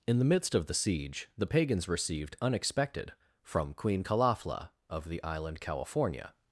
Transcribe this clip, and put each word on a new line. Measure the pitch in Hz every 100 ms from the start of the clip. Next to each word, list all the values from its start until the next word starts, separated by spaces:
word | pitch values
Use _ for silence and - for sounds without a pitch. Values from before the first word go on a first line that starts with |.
| -
In | 120
the |
midst | 131 180 -
of | 104
the | 80
siege | 80 107 82 69 - - -
the |
pagans | 98 156 156 98 87
received | 85 - 80 76 -
unexpected | 127 123 - - 143 - - - _ _
from | - 87 73
Queen | 73 110 95
Calafla | 92 107 123 113 85 65 85 _ _
of | 80 80
the | 82
island | 80 80 80 82
California. | - 71 64 151 120 65 - _ _